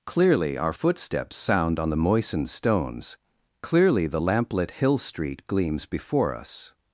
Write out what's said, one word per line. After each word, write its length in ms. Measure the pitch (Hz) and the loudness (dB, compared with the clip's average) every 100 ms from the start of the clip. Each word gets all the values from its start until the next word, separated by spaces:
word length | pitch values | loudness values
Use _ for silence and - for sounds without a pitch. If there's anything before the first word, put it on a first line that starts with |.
| - | -4
Clearly 500 | - 185 131 76 67 | 2 4 4 2 -2
our 160 | 80 | -4
footsteps 640 | 80 165 180 - 73 64 | 0 -2 -2 -4 -6 -6
sound 440 | - - 98 82 80 | -8 0 2 2 0
on 100 | 80 | 0
the 80 | 78 | 0
moistened 520 | 82 113 110 82 67 | 2 2 0 -4 -4
stones, 680 | - 120 101 65 60 - - _ _ _ _ | -2 0 0 -2 -8 -14 -18 _ _ _ _
Clearly 420 | - 165 185 113 | 0 4 4 4
the 160 | 80 78 | 2 0
lamplit 520 | 87 110 120 95 85 | 2 0 0 -2 -2
hill 280 | - 131 139 | 0 2 2
street 480 | - - 73 69 - | -2 -6 -6 -6 -4
gleams 380 | 98 85 76 | 0 0 -2
before 500 | - 80 - 143 87 | -4 -8 -2 0 0
us. 380 | 58 - - - _ _ | -4 -12 -16 -18 _ _